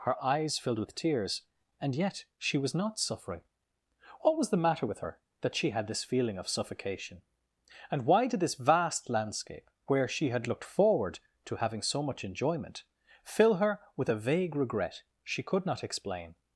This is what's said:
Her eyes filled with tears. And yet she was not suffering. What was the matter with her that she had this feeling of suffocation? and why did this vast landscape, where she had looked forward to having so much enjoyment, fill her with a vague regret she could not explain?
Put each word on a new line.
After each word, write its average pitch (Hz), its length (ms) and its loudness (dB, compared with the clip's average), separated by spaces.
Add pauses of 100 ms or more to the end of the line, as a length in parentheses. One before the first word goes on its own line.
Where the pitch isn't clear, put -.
Her 127 200 -2
eyes 147 340 0
filled 120 220 -2
with 104 160 -6
tears. 123 480 -2 (360)
And 139 160 -2
yet 180 300 -4 (120)
she - 200 -2
was 135 180 0
not 214 240 -2
suffering. 90 420 -6 (800)
What 320 160 4
was 302 120 0
the 165 160 2
matter 160 220 2
with 101 140 -4
her - 200 -8 (220)
that 127 140 -2
she 156 160 0
had 104 160 -2
this 107 160 -4
feeling 120 360 0
of - 100 -8
suffocation? 98 720 -6 (720)
and 139 140 -2
why 202 220 6
did 233 120 0
this 175 160 0
vast 156 540 4
landscape, - 600 -4 (180)
where 135 200 4
she - 220 0
had 117 180 0
looked 113 160 -2
forward 170 560 2 (260)
to 117 120 -4
having 110 260 -2
so - 180 -2
much 147 220 -6
enjoyment, 120 640 -4 (400)
fill 220 300 4
her 202 260 0 (160)
with 131 120 0
a 117 60 2
vague 151 400 0
regret 113 480 0 (220)
she - 180 -4
could 185 220 0
not 139 180 -2
explain? 90 540 -6 (200)